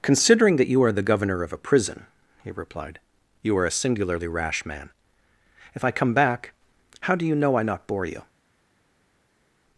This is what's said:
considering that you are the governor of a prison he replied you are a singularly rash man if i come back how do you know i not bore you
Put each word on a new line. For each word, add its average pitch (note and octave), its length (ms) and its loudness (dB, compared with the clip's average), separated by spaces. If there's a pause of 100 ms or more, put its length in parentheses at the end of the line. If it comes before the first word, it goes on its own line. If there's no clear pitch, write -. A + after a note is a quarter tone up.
considering G#3 540 4
that B2+ 120 2
you B2+ 160 2
are A2+ 80 4
the G2+ 100 -2
governor G2+ 420 0
of E2 100 -8
a D#2 40 -12
prison - 500 0 (360)
he G2+ 80 -12
replied E2 480 -12 (420)
you G#2+ 160 0
are F2+ 80 2
a E2+ 60 -2
singularly F2+ 560 -2
rash E2 380 -4
man D2 240 -12 (880)
if - 100 -6
i B2+ 80 2
come B2 220 0
back B2+ 400 0 (480)
how F#3 140 0
do E3+ 100 -4
you D#3+ 100 0
know C#3+ 220 2
i A2 60 0
not G#2+ 240 -6
bore G2 180 -2
you - 180 -10 (1500)